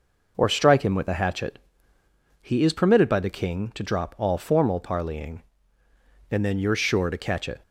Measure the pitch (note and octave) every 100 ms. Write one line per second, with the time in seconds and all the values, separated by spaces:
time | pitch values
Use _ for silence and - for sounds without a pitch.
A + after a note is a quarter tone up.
0 | _ _ _ - A2+ - D3 C#3 G#2+ F#2+
1 | - F2 F2+ - - - _ _ _ _
2 | _ _ _ _ - B2 D#3 D#3+ F#3 A3+
3 | C#3+ G2+ F#2+ - F#2 F2 A2 - G2+ F#2+
4 | E2+ - G#2 F2 - D#3 C3 F2 - F2
5 | E2+ D2+ D2+ E2 _ _ _ _ _ _
6 | _ _ - G#2 G2+ G2 G2 A2 - G2+
7 | F2 E2 - F2 - - _